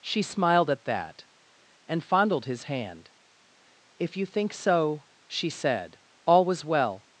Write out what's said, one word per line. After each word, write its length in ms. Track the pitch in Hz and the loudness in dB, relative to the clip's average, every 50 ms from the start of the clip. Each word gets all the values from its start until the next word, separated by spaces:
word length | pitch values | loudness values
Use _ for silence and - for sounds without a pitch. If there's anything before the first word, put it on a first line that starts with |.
| - | -8
She 200 | - - 214 202 | -4 -2 -2 -2
smiled 480 | - - 208 180 170 170 175 170 147 | -2 -2 0 2 4 4 4 4 2
at 140 | 139 - _ | 0 -2 _
that, 400 | - 117 95 85 80 - - - _ _ _ _ _ _ _ _ _ _ _ _ | -4 -4 -4 -4 -8 -14 -20 -20 _ _ _ _ _ _ _ _ _ _ _ _
and 160 | - 160 165 - | -6 -6 -6 -2
fondled 420 | - 185 185 208 214 185 139 - | 2 2 2 4 2 0 -2 -2
his 180 | 131 123 117 - | -6 -8 -8 -6
hand. 480 | - 143 131 113 95 85 80 85 - _ _ _ _ _ _ _ _ _ _ _ _ _ _ _ _ _ _ | -6 -6 -6 -6 -8 -12 -16 -20 -20 _ _ _ _ _ _ _ _ _ _ _ _ _ _ _ _ _ _
"If 180 | 180 165 - | -8 -6 -4
you 80 | 190 196 | -6 -8
think 260 | 190 - 208 208 208 | -4 -4 -4 -4 -4
so," 520 | - - - 208 180 170 160 151 151 151 - _ _ _ _ | -6 -2 2 2 4 4 2 0 -2 -6 -10 _ _ _ _
she 200 | _ - - - | _ -8 -6 -4
said, 520 | 160 - - - 143 123 101 87 80 - _ _ _ _ _ _ | -6 -6 -2 0 0 0 0 -4 -10 -16 _ _ _ _ _ _
"all 180 | - 170 180 185 | 6 6 6 6
was 220 | 180 185 147 139 | 4 -2 -4 -2
well." 400 | 151 160 147 131 110 95 98 _ _ _ _ | -2 0 0 0 0 -2 -8 _ _ _ _